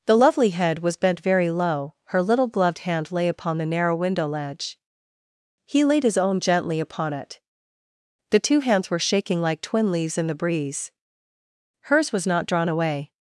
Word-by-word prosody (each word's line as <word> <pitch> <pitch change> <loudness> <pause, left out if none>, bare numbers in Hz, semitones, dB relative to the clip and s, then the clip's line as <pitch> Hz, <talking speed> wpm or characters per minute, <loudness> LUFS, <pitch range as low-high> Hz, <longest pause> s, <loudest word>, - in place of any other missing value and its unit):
The 220 0 +7
lovely 260 -2 +6
head 170 -3 -1
was 175 0 -2
bent 180 -1 +1
very 180 0 +2
low. 160 -4 -2
Her 185 -1 0
little 235 +7 +3
gloved 185 -7 0
hand 165 -4 -4
lay 175 -1 0
upon 165 -1 -3
the 165 - -3
narrow 170 +1 0
window 180 -1 -1
ledge. 145 -1 -7 0.9
He 290 0 +2
laid 295 0 +3
his 230 -5 +2
own 190 0 +2
gently 175 -3 +1
upon 160 -1 -4
it. 140 -2 -10 0.9
The 210 - +6
two 295 +7 +3
hands 210 -8 +1
were 170 - -1
shaking 195 -1 0
like 160 -2 -1
twin 220 -3 0
leaves 165 -1 -2
in 170 -1 -1
the 160 - -3
breeze. 155 -3 -3 0.9
Hers 295 -1 +2
was 200 -4 -1
not 175 -2 0
drawn 170 -1 0
away. 155 -3 -2
175 Hz, 180 wpm, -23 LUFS, 160-195 Hz, 0.9 s, The